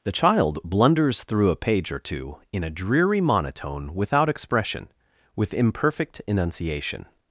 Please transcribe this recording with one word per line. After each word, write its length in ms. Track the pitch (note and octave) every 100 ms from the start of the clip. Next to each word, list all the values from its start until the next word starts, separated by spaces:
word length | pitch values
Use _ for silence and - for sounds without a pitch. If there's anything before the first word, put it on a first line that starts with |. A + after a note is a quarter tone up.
The 80 | -
child 460 | - E3+ A3 D#2+ D2+
blunders 600 | E2 F#2+ B2+ D#3+ D3 A#2+
through 280 | - G#2+ G2+
a 40 |
page 360 | D#2 - G#2 E2+
or 80 | C#2+
two 380 | - C#2+ C2 C#2+ _
in 120 | G2
a 80 | D#2+
dreary 500 | D#2 F#2 C#3 F#3 G#3
monotone 720 | E3+ G#2 C#2 - - C#2+ C#2+
without 360 | E2+ G#2 C#3+ D#3
expression, 580 | D3+ - A#2 G2+ - - _ _ _ _
with 180 | - G#2+
imperfect 720 | - A#2 - D3+ - D#3+ -
enunciation. 800 | - G2+ F2 - E2 D2 - - G1+ _ _